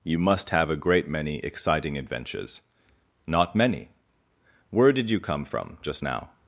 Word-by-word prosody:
"You 80 Hz, -1 st, -1 dB
must 100 Hz, +3 st, +3 dB
have 80 Hz, -2 st, +3 dB
a -, -, +1 dB
great 90 Hz, +4 st, +3 dB
many 75 Hz, 0 st, -3 dB
exciting 75 Hz, 0 st, -1 dB
adventures." 65 Hz, -3 st, -6 dB, 0.6 s
"Not 85 Hz, +4 st, +2 dB
many." 120 Hz, +3 st, +2 dB, 0.8 s
"Where 125 Hz, +7 st, +7 dB
did 130 Hz, -5 st, -1 dB
you 110 Hz, -, +2 dB
come 75 Hz, -4 st, -4 dB
from -, -, -7 dB
just -, -, -4 dB
now?" -, -, -5 dB
85 Hz, 160 wpm, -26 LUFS, 75-100 Hz, 0.8 s, Where